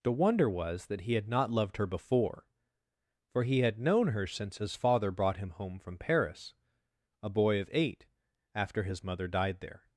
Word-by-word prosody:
The 120 - +2
wonder 180 - +4
was 90 -1 -5
that 100 -2 -5
he 120 +7 -1
had 110 -2 0
not 125 +1 +2
loved 110 -4 0
her 105 - 0
before; 110 +6 -1 0.8
for 125 0 0
he 130 +2 +3
had 115 -3 +2
known 195 - +4
her 105 -8 -1
since 95 +4 -7
his 105 -1 -4
father 120 -5 +3
brought 95 0 +1
him 95 -1 -8
home 95 +1 -9
from 90 -2 -13
Paris, - - 0 0.7
a 105 - -5
boy 105 0 +3
of 100 - -7
eight, 155 -5 0 0.5
after 105 +1 -2
his 95 -1 -6
mother 90 -1 -5
died 95 0 -1
there. - - -14
105 Hz, 195 wpm, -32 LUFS, 95-120 Hz, 0.8 s, wonder